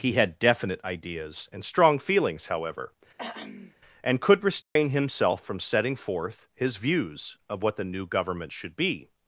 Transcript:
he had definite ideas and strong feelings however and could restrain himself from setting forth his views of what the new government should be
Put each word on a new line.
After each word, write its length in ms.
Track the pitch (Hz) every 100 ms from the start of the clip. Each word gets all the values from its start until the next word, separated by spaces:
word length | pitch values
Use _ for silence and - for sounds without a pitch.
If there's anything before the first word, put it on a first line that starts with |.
he 120 | 127
had 260 | 120 101 82
definite 440 | 117 120 98 92
ideas 640 | 92 90 87 82 78 76 -
and 100 | -
strong 360 | - - 165 143
feelings 480 | - 196 123 78 -
however 440 | 85 82 76 62 _ _ - - - - - - _ - _
and 160 | 123 127
could 240 | - 196
restrain 460 | 196 - - 151 147
himself 520 | 139 139 - 95 98
from 160 | - 95
setting 380 | - 110 117 135
forth 500 | - 90 90 - -
his 220 | _ 120 104
views 640 | 120 175 90 76 - - _
of 120 | 104
what 140 | 107
the 80 | 104
new 240 | 95 95 95
government 460 | 98 90 87 80
should 260 | - 85 80
be 320 | 190 98 - _